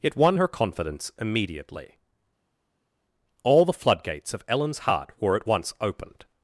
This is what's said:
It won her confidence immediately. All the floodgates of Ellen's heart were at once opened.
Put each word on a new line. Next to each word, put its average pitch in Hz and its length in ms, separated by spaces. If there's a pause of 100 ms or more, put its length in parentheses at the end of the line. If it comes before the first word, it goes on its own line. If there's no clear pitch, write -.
It 156 140
won 170 240
her 180 100
confidence 80 720
immediately. 87 760 (1500)
All 143 200
the 175 100
floodgates - 580
of - 160
Ellen's 147 320
heart 71 400
were 98 160
at 110 120
once 107 340
opened. - 460 (180)